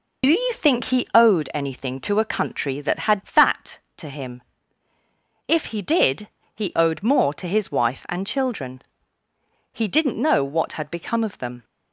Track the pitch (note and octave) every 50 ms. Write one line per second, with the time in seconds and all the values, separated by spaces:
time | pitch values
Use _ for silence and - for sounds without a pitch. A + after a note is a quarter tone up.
0 | _ _ _ _ - C4+ D#4+ A#4+ B4+ B4+ A4+ - - D4 C4 B3 B3+ - B3+ B3+
1 | - - - A3+ A#3 A3+ G3 E3 D3 - - D3 C#3+ C#3 B2+ - - B2+ B2+ C3+
2 | - - G#3 G#3 A3 _ - - E3 A#2+ - - - C#3+ C3 C#3+ C#3 C#3 - -
3 | - - G#3+ G3 _ - - D4+ C#4 B2+ - - _ - - - _ _ _ -
4 | - C#3+ C3+ D3 C3+ B2 B2 B2 _ _ _ _ _ _ _ _ _ _ _ _
5 | _ _ _ _ _ _ _ _ _ - D#4+ D#4+ - - - G#3+ F#3 - D#4+ -
6 | F3+ C3 C#3 D#3 G#3 - _ _ _ _ _ - G#3+ F#3 - - E3 E3 D#3+ D#3
7 | F#3+ A3+ C#4+ C#4+ F3 C#3 D3 - - E3+ F#3 G#3+ G3+ - D3+ C3+ A#2+ A#2 C3 -
8 | - - F3 F3+ G3 - - C#4 C4 B3+ G#3+ - C#3 B2+ B2+ C3 _ _ _ _
9 | _ _ _ _ _ _ _ _ _ _ _ _ _ _ _ - A3+ G3 E3+ -
10 | D#4 C#4 - - B3+ D#4 C4 D#3 C#3 C#3 C#3+ D#3+ D3 - - - D3 - - E3+
11 | - - A#3 A#3 A3+ G3+ - _ B2+ B2 B2 A#2+ _ _ _ _ _ _